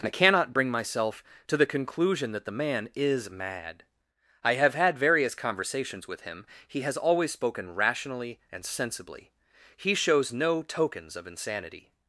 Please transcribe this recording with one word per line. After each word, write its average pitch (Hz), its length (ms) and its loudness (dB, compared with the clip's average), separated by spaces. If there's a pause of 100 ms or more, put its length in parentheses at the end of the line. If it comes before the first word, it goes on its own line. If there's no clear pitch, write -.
I 110 60 0
cannot 175 460 4
bring 131 160 4
myself 113 540 -2 (240)
to 151 100 0
the 147 80 8
conclusion 143 640 -2
that 107 140 -6
the 101 60 -6
man 123 420 -4
is 135 360 0
mad. 92 540 -8 (600)
I 120 100 4
have 135 220 4
had 170 220 4
various 143 360 4
conversations 104 760 -6
with 90 140 -12
him: 90 240 -12 (220)
he 139 140 -6
has 135 140 -2
always 170 360 2
spoken 101 420 -4
rationally 120 640 -2 (120)
and 92 140 -12
sensibly. - 680 -8 (460)
He 196 180 0
shows 147 380 4
no 160 300 0
tokens 95 520 -2
of 87 120 -10
insanity. 90 640 -8 (180)